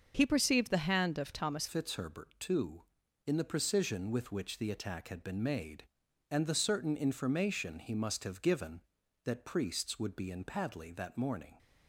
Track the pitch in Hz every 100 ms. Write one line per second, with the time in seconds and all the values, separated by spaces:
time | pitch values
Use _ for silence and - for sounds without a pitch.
0 | _ - 277 294 - 254 220 180 156 190
1 | 180 151 139 - 156 147 - 165 156 -
2 | 82 - - _ - 180 87 80 _ _
3 | _ _ - 151 156 156 - 202 185 98
4 | 98 120 117 101 92 - 107 101 107 85
5 | - 87 98 95 123 143 80 76 - _
6 | _ _ _ 147 160 156 - 208 156 151
7 | 139 131 131 151 202 - 92 80 - 107
8 | 110 - 101 92 170 170 80 85 _ _
9 | _ _ - 120 - 180 101 - - -
10 | 107 92 92 90 90 202 165 85 80 87
11 | 90 - 135 101 - - _ _